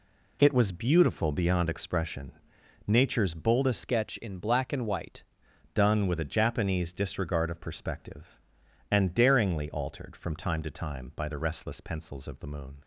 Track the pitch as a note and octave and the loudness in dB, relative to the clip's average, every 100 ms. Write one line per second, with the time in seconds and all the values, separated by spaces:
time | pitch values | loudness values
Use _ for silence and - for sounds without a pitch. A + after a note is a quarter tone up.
0 | _ _ _ _ C#3+ B2+ G#2 F2 A#2 E3+ | _ _ _ _ 4 6 2 0 2 4
1 | D3 - D#2+ D2 F2 F2+ E2 - - E2+ | 4 2 -2 2 2 2 0 -2 -2 -2
2 | E2 - C2+ - _ _ _ _ - A2+ | -2 -6 -12 -14 _ _ _ _ 0 2
3 | C3 - F#2+ E2 A2+ A#2+ C3+ A#2 - A#2 | 2 2 0 0 0 2 2 -2 -2 -2
4 | G#2+ - A2+ F#2+ G#2 B2 C3 C3+ A2+ F2+ | -2 -8 -8 -8 -2 -2 0 -4 -2 -4
5 | - - - _ _ _ _ - G#2 G#2+ | -6 -16 -20 _ _ _ _ 2 4 4
6 | G2 E2+ D2 A2 A2 A#2 G2 F#2 E2+ - | 2 0 0 2 2 2 0 0 -2 -2
7 | G2 - F#2 F2 E2 E2 E2+ - - D2 | -4 -2 -2 0 0 -4 -8 -8 -8 -8
8 | - - - _ _ _ _ _ _ G#2 | -10 -14 -16 _ _ _ _ _ _ 2
9 | F#2+ F2+ B2+ C3+ G2+ D#2+ D2 D2+ C#2 - | 2 4 4 6 2 0 -2 -4 -4 -6
10 | - - E2+ D#2 F#2 D#2+ D2+ - D#2 C#2 | -14 -8 -6 -4 -2 -2 -2 -6 -6 -6
11 | B1+ - D2+ D2 D#2 - - - - D#2+ | -8 -6 -6 -2 -2 -2 -6 -10 -6 -6
12 | - C#2 D2+ C2+ D2 D2 C2+ C#2 | -6 -10 -8 -8 -8 -8 -10 -12